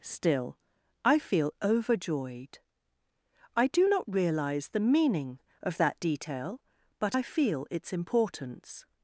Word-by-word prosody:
Still, 140 -8 -1 0.5
I 295 +2 +7
feel 160 - 0
overjoyed. 175 - -1 1.0
I 240 +2 +5
do 355 +7 +4
not 385 - +1
realize 155 -6 0
the 215 +4 +1
meaning 165 - +2 0.2
of 180 -3 -3
that 165 -4 +1
detail, 160 - -4 0.4
but 210 +4 0
I 260 0 +2
feel 220 - 0
its 170 +2 -5
importance. 175 - -3
175 Hz, 120 wpm, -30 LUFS, 145-235 Hz, 1.0 s, I